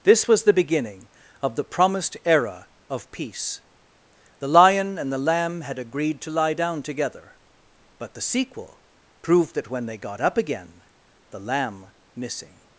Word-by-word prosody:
This 425 - +7
was 225 -3 +6
the 205 - +7
beginning 145 - -1 0.3
of - - -2
the - - -2
promised 185 0 +1
era 160 -3 +2 0.2
of - - -8
peace. - - -6 0.8
The 135 - -5
lion 190 +4 +7
and 135 - -4
the 135 - -2
lamb 170 +4 0
had 135 -3 -8
agreed 140 +4 -4
to 160 - -8
lie 155 0 +1
down 170 -2 -2
together, 150 +1 -6 0.6
but - - -12
the - - -11
sequel 265 - -3 0.4
proved 170 -2 +3
that 115 - -5
when 125 -2 -5
they 110 -1 -9
got 100 0 -10
up - - +1
again' 90 - -4 0.5
the - - -13
lamb 105 -5 -4 0.2
missing." 120 0 -9
155 Hz, 160 wpm, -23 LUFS, 125-175 Hz, 0.8 s, This